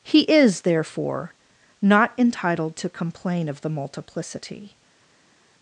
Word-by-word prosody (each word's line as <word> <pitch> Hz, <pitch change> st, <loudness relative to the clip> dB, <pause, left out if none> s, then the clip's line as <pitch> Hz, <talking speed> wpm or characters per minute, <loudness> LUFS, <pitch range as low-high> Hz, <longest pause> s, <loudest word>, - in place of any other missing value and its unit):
He 310 Hz, -1 st, +6 dB
is, 275 Hz, -, +5 dB
therefore, 165 Hz, -3 st, -3 dB, 0.5 s
not 205 Hz, +4 st, +5 dB
entitled 175 Hz, -10 st, 0 dB
to 185 Hz, -, -6 dB
complain 175 Hz, -1 st, -5 dB
of 145 Hz, 0 st, -9 dB
the 155 Hz, -, -5 dB
multiplicity. 165 Hz, +7 st, -10 dB
175 Hz, 105 wpm, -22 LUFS, 160-210 Hz, 0.5 s, He